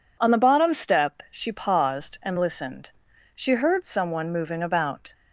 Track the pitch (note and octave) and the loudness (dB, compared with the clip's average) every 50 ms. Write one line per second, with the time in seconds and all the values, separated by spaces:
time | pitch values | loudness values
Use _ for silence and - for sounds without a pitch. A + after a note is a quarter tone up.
0 | _ _ _ _ A3+ A#3 A#3 A#3 B3 B3+ C#4 D4 E4 E4+ D#4+ - - - F#3+ D#3 | _ _ _ _ 2 2 4 4 6 4 6 6 4 2 2 -2 2 2 2 2
1 | D3 D3 _ - - - - - - A#3 G#3+ - - G#3 F#3+ E3 C#3+ C3+ C3+ C#3 | 2 0 _ -10 -20 -18 -12 -8 -8 -8 -8 -6 -2 0 2 2 2 2 0 -4
2 | - - - - - F#3+ F#3 F3 F3+ E3+ - - D3 C3 C3 C3 - - _ _ | -8 -12 -16 -10 -8 -4 -2 -2 -2 -2 -2 -6 -8 -10 -12 -14 -18 -20 _ _
3 | _ _ _ _ _ _ _ - - C4 C4 A#3 C4 D#4+ F#4 F#4+ - - - G3+ | _ _ _ _ _ _ _ -6 -2 0 0 2 2 0 0 0 -2 -2 -2 -2
4 | F3+ E3+ D#3+ D#3+ D#3+ E3 E3+ E3+ D#3+ D#3 E3 E3 E3+ E3+ F3+ E3+ D#3 C#3+ C3+ - | -2 -2 -4 -4 -4 -4 -4 -4 -4 -4 -6 -6 -4 -2 0 0 0 -2 -4 -8
5 | _ - - _ _ _ | _ -18 -18 _ _ _